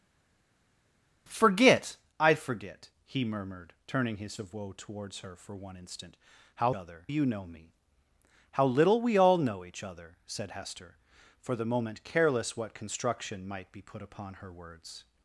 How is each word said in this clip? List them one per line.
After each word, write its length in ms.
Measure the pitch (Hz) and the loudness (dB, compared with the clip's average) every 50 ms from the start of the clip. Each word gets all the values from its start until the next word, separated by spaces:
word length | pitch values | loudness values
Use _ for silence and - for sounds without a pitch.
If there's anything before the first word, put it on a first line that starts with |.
| _ _ _ _ _ _ _ _ _ _ _ _ _ _ _ _ _ _ _ _ _ _ _ _ _ - | _ _ _ _ _ _ _ _ _ _ _ _ _ _ _ _ _ _ _ _ _ _ _ _ _ -16
"Forget! 680 | - - 226 214 185 185 240 247 151 104 - - - _ _ _ _ _ | 0 4 4 4 6 8 8 8 8 6 2 -8 -14 _ _ _ _ _
I 140 | 151 160 156 | 6 6 6
forget!" 540 | 156 - - 123 98 101 90 80 _ - _ _ _ _ | 4 0 -6 -6 -6 -6 -12 -14 _ -20 _ _ _ _
he 200 | _ - 139 123 | _ -4 -2 -2
murmured, 480 | 110 110 104 98 95 95 90 87 - _ _ _ | -2 -4 -6 -6 -8 -10 -12 -16 -20 _ _ _
turning 300 | - - 135 123 113 107 | -4 -2 0 0 0 -2
his 220 | 92 107 101 - | -6 -10 -12 -10
of 140 | - 107 90 | -12 -12 -12
woe 220 | - 107 104 98 95 | -10 -10 -10 -10 -12
towards 440 | - - - 104 104 101 98 - - | -14 -16 -12 -10 -10 -10 -10 -12 -14
her 180 | - 98 90 | -14 -16 -18
for 180 | - - - 104 | -18 -16 -14 -14
one 220 | 95 98 95 92 | -12 -12 -14 -14
instant. 400 | 90 90 - - - - 87 - _ _ _ - - _ _ _ | -16 -16 -16 -16 -16 -16 -18 -20 _ _ _ -20 -20 _ _ _
"How 180 | - 120 123 131 | 0 2 2 2
other 320 | 98 90 82 85 82 - | 0 -8 -12 -16 -16 -10
you 200 | - 143 151 147 | -4 -2 0 0
know 200 | 127 110 101 95 | 0 0 -2 -8
me!" 280 | 85 82 76 82 82 _ _ _ _ _ _ _ _ _ _ _ _ _ _ _ _ | -12 -14 -18 -20 _ _ _ _ _ _ _ _ _ _ _ _ _ _ _ _ _
"How 140 | - - 139 | 2 2 4
little 360 | 135 120 143 160 185 220 240 | 4 6 6 6 6 6 4
we 160 | 233 247 220 | 4 2 6
all 180 | 190 185 185 185 | 8 8 8 8
know 300 | 175 147 117 101 92 90 | 6 2 0 0 -4 -10
each 180 | 90 - - - | -14 -12 -12 -12
other!" 320 | 95 87 85 85 82 82 _ _ | -12 -12 -14 -16 -18 -20 _ _
said 260 | - - - 107 92 | -12 -8 -8 -8 -8
Hester, 440 | - 98 92 - - - 92 82 _ _ _ _ _ - - _ _ | -8 -12 -12 -12 -14 -14 -18 -20 _ _ _ _ _ -20 -20 _ _
for 160 | _ _ - 127 | _ _ -4 -2
the 120 | 110 113 | -2 0
moment 380 | 113 123 123 117 110 110 - _ | 0 0 0 0 -2 -8 -12 _
careless 520 | - - 165 165 156 131 117 104 - - | 0 4 4 4 6 4 2 -2 -4 -6
what 180 | 117 113 101 _ | -6 -8 -8 _
construction 720 | - 110 101 - - - 123 113 - - - 110 95 92 | -14 -12 -10 -8 -2 -2 -2 -2 -2 -6 -10 -10 -10 -8
might 280 | 98 101 95 92 _ - | -8 -10 -10 -10 _ -18
be 80 | 101 | -20
put 200 | - - - 107 | -18 -16 -16 -16
upon 340 | 101 - - - 101 95 95 | -16 -14 -14 -14 -14 -12 -12
her 180 | - - 95 87 | -14 -16 -16 -16
words. 500 | 87 85 82 82 80 80 - - - - _ _ _ | -16 -16 -18 -18 -18 _ -18 -18 -18 -20 _ _ _